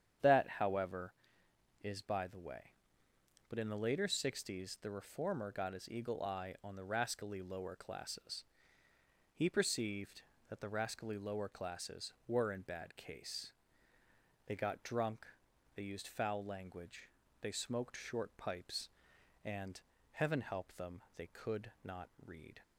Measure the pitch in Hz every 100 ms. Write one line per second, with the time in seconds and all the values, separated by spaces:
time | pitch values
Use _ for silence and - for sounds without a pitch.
0 | _ _ 139 135 - - 101 95 92 92
1 | 90 _ - - _ _ _ _ 101 98
2 | - 101 92 92 82 62 - _ _ _
3 | _ _ _ - _ 110 110 104 113 147
4 | 202 - 135 - - 95 92 - 107 101
5 | - - 170 170 101 98 95 95 - 117
6 | 117 117 98 95 92 - 101 95 95 110
7 | 120 - 104 98 92 95 90 90 - -
8 | - - - - - _ - - - _
9 | _ _ _ - 170 - 190 - 110 101
10 | 98 - - - - 107 107 107 113 -
11 | 113 104 101 104 101 - 90 87 - 87
12 | - - - 120 110 95 92 85 - -
13 | - 71 - - - - _ _ - -
14 | - - _ _ - 101 104 98 - 117
15 | 113 110 - - _ _ _ - 101 98
16 | - - 107 104 101 98 92 87 85 -
17 | - _ _ _ 107 - - 120 123 -
18 | - 120 104 - - 90 - - - -
19 | - - - - 107 101 95 90 _ _
20 | _ - 151 151 - 98 - - 90 87
21 | - - 87 - - 107 113 - 95 90
22 | - - - 82 76 - -